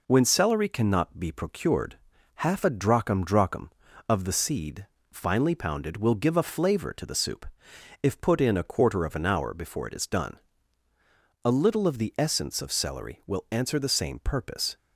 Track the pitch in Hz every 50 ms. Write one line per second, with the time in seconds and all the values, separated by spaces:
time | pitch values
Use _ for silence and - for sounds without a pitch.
0 | _ - 127 131 127 - - - 185 220 233 214 208 196 - - 113 104 98 90
1 | 85 _ - - 87 82 - - - 80 - - - 170 127 69 - - - _
2 | _ _ _ _ _ _ _ - - 160 190 - - 185 123 95 98 104 117 117
3 | - - 104 95 90 85 101 104 98 87 - - - - _ _ _ - - -
4 | - - 113 95 92 95 90 - - - 151 104 78 76 64 98 98 _ _ _
5 | _ _ - - - 92 92 113 139 165 170 - - 85 73 73 73 78 82 104
6 | 107 113 117 101 135 156 165 175 - - - - 165 190 208 190 - 60 - -
7 | - - - - - - - - - - - _ _ - - - - - - _
8 | - 139 - _ - - 170 160 143 120 104 90 85 - - - 127 113 - 92
9 | 82 78 - 76 80 95 101 80 69 57 - 85 82 - - - 69 - - -
10 | - - - 95 73 - - - _ _ _ _ _ _ _ _ _ _ _ _
11 | _ _ _ _ _ _ _ _ _ 120 123 135 160 214 226 220 202 175 139 113
12 | 110 104 _ - 147 156 - - - - - - 71 67 - - - 71 67 64
13 | 53 57 - _ _ - 95 92 - _ 110 117 127 - - 143 135 131 - -
14 | 92 71 64 58 _ - - 131 - - - - - - - _ _ _ _